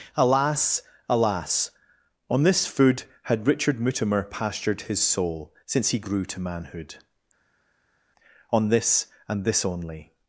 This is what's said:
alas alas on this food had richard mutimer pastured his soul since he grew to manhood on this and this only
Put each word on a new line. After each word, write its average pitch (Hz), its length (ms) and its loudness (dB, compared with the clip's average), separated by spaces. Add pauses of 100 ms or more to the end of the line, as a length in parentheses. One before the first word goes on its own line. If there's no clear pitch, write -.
(140)
alas 139 640 2 (260)
alas 107 640 0 (580)
on 131 140 2
this 180 220 2
food 131 380 4 (200)
had 110 240 0
richard 143 320 0
mutimer 107 440 0
pastured 107 580 -4
his 101 200 -4
soul 82 520 -2 (120)
since - 240 -2
he 117 100 -2
grew 98 260 -2
to - 140 -10
manhood 87 560 -8 (1600)
on 110 180 4
this - 360 2 (220)
and 101 160 -4
this 107 200 0
only 82 500 -6 (160)